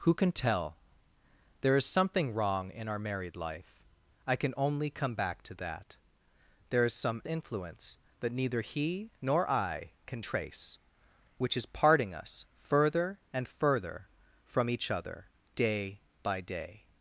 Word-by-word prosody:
"Who 170 0 +7
can 185 +1 +4
tell? 120 -9 +1 0.8
There 135 0 +6
is 135 - +6
something 185 - +5
wrong 95 -3 0
in 110 +1 -9
our 105 -1 -2
married 100 -4 -5
life 80 -2 -9 0.4
I 130 - +3
can 130 0 -1
only 145 +2 +1
come 135 -3 -3
back - - -3
to - - -9
that. - - -8 0.7
There 120 -1 +5
is 120 -2 +5
some 115 0 +4
influence 115 - -6 0.2
that 120 - -2
neither 125 -1 0
he 170 - -3
nor 150 +7 +3
I - - -1
can - - -8
trace - - -3 0.6
which 125 -1 +1
is 125 -3 0
parting 150 - +5
us 80 - -9
further 170 +7 +3
and 130 -1 -3
further 140 -3 0 0.3
from 120 -2 0
each 120 -2 -1
other - - -5 0.3
day 105 -3 0 0.2
by 100 -3 -1
day. 90 - -9
125 Hz, 150 wpm, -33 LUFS, 105-150 Hz, 0.8 s, Who